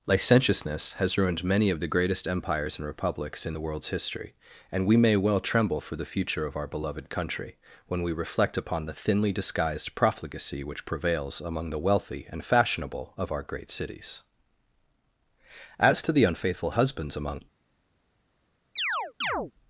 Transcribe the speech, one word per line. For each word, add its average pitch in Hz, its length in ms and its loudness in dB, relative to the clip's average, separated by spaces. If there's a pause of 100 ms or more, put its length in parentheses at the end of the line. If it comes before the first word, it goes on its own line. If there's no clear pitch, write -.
Licentiousness 98 880 4
has 92 200 0
ruined 90 260 2
many 98 260 4
of 87 100 0
the 82 80 -2
greatest 90 400 0
empires 78 500 -2
and 76 100 -6
republics 76 580 -4
in 82 80 -4
the 80 80 -6
world's 78 300 -4
history; - 440 -4 (380)
and 95 140 0
we 110 100 8
may 113 220 6
well 98 240 4
tremble 92 400 2
for - 160 -8
the 80 100 -6
future 90 380 -2
of 73 100 -8
our 73 100 -4
beloved 76 440 -6
country - 460 -6 (320)
when 90 140 -2
we 87 120 0
reflect 82 420 0
upon 82 300 -4
the 78 80 -8
thinly 101 400 2
disguised 80 640 -2
profligacy 80 680 -2
which 71 220 -8
prevails 78 560 -2
among 82 280 -4
the 76 120 -4
wealthy 95 480 0
and 80 160 -10
fashionable 71 720 0
of 92 120 -2
our 73 120 -2
great - 280 -10
cities. - 520 -4 (1600)
As - 260 6
to 160 100 0
the 139 100 8
unfaithful 87 480 0
husbands 82 460 0
among 71 240 -4 (2250)